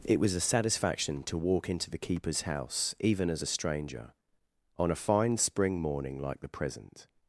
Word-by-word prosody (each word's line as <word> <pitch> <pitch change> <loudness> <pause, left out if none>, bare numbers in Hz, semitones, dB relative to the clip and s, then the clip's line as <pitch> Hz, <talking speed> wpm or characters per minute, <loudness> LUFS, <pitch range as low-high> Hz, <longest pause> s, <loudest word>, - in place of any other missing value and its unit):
It - - +4
was 105 -2 +3
a 90 - -1
satisfaction 110 - +2
to 85 - -4
walk 90 +2 +1
into 90 -2 -2
the - - -7
keeper's 85 -3 -2
house, 65 -4 -1
even 95 -4 +2
as 80 -3 -2
a - - -4
stranger, 75 -1 -3 0.6
on 85 0 +2
a 85 - +1
fine 110 +4 +3
spring 95 -4 +2
morning 70 -3 -4
like 70 -1 -5
the - - -11
present. - - -8
85 Hz, 180 wpm, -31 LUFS, 75-100 Hz, 0.6 s, It